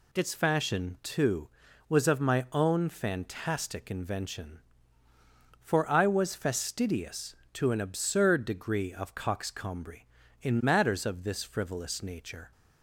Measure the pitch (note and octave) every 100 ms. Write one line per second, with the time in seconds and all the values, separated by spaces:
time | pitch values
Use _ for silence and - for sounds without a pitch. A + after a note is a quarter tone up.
0 | _ F#3 E3+ - E3 D#3 - G2 F2+ F2+
1 | - - C3+ F2 D2+ _ - - _ D3+
2 | A#2+ C3+ C3+ B2+ B2+ D3 D#3+ E3+ E3+ -
3 | A2 F#2 - - - D#3+ - - - F#2+
4 | F2+ G2 F#2 - D2+ D#2+ _ _ _ _
5 | _ _ _ _ _ - - D#3+ D#3 D3
6 | G3+ G3 F#3 - D3 B2 - - A#3+ C3
7 | D#2+ - - - _ - C3+ A2+ F#2+ -
8 | - G3 G3 E3 A2+ G2 A2 G#2+ F#2 F#2
9 | F#2+ - - G2 - - G2+ F2+ E2 E2
10 | _ - - _ C#3 A#2 B2+ F3+ D#3+ G2
11 | A2+ F2+ G2 F#2+ - - F#2 F2+ E2+ -
12 | F#2+ E2+ - E2+ E2 _ _ _